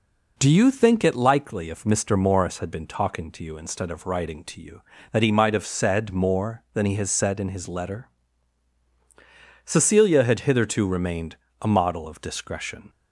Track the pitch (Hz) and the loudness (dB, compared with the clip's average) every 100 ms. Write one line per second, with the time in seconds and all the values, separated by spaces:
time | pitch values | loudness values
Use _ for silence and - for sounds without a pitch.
0 | _ _ _ _ 135 165 262 262 233 226 | _ _ _ _ 4 6 6 4 4 4
1 | 160 123 123 143 - 95 82 80 107 107 | 2 2 2 2 -2 -8 -8 -6 0 0
2 | - 101 95 95 87 - 82 82 80 - | 2 2 4 2 0 -4 -8 -8 -10 -6
3 | 98 - 80 - 80 78 85 - 87 82 | -4 -4 -14 -14 -12 -12 -12 -8 -8 -8
4 | 92 90 80 76 - - 78 82 _ - | -6 -6 -6 -10 -14 -18 -18 -20 _ -20
5 | - 113 110 104 110 104 - - 110 98 | -4 0 2 4 2 0 -4 -2 0 0
6 | 110 92 92 92 104 113 _ 113 101 98 | -2 -2 0 0 -4 -10 _ -4 -2 -2
7 | 98 - 101 98 98 95 90 90 90 104 | -4 -2 -2 -2 -6 -8 -10 -8 -8 -10
8 | - _ _ _ _ _ _ _ _ _ | -16 _ _ _ _ _ _ _ _ _
9 | _ _ _ - - _ - 165 - 208 | _ _ _ -20 -20 _ -2 0 4 4
10 | 214 147 117 113 - 123 107 - 98 90 | 6 4 4 0 2 0 0 0 0 0
11 | 90 85 80 - _ _ 110 98 87 85 | -2 -4 -8 -14 _ _ 0 2 2 -4
12 | 78 76 85 - - 82 - - - _ | -12 -12 -12 -12 -10 -12 -12 -14 -20 _
13 | _ | _